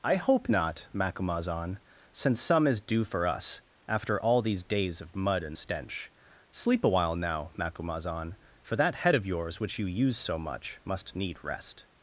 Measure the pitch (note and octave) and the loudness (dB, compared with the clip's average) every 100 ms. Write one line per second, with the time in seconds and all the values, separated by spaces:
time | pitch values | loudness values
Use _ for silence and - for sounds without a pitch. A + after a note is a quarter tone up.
0 | B2+ F#3 - C4+ - G2+ D#2+ D#2+ - G2 | 2 2 4 4 4 4 2 -2 -8 0
1 | F#2+ F#2+ F2+ E2+ F2 E2+ E2+ G2 _ - | 0 0 0 0 -2 -2 -4 -6 _ -20
2 | - - C#3 A#2 - E3 D3+ A2 - A2+ | -10 0 2 2 4 6 6 2 0 0
3 | A2 F#2+ F2 D2 - - _ _ - A2 | 0 0 0 0 -4 -6 _ _ -4 -4
4 | - G#2 A2+ B2 A2 G2 F2 G#2 F#2 E2 | 0 0 2 2 2 -2 0 0 0 -4
5 | D#2+ F#2+ G2 F#2+ D#2+ D#2 - E2 A#1+ - | -8 -2 0 0 -2 -8 -4 -6 -6 -12
6 | - _ - - _ - A#3 B3 A2+ F#2 | -12 _ -20 -20 _ -2 2 4 4 4
7 | E2+ E2+ E2+ D#2 D#2 - E2+ - E2 E2 | 2 0 -2 -2 -6 -4 -4 -4 -6 -4
8 | E2+ E2 E2 G2 - - - A#2 E3 - | -4 -6 -6 -10 -20 -20 -6 0 0 2
9 | F3 C#3+ F#2+ E2+ E2+ - G#2 - G2 F#2 | 2 2 0 -2 -4 -4 -6 -2 -2 2
10 | C3 A#2 - E2 D#2 B1 - - - F#2+ | 2 2 -2 -2 -4 -8 -10 -12 -6 -6
11 | - - F#2+ D#2 D2 - - - - _ | -4 -4 -4 -4 -6 -6 -6 -10 -18 _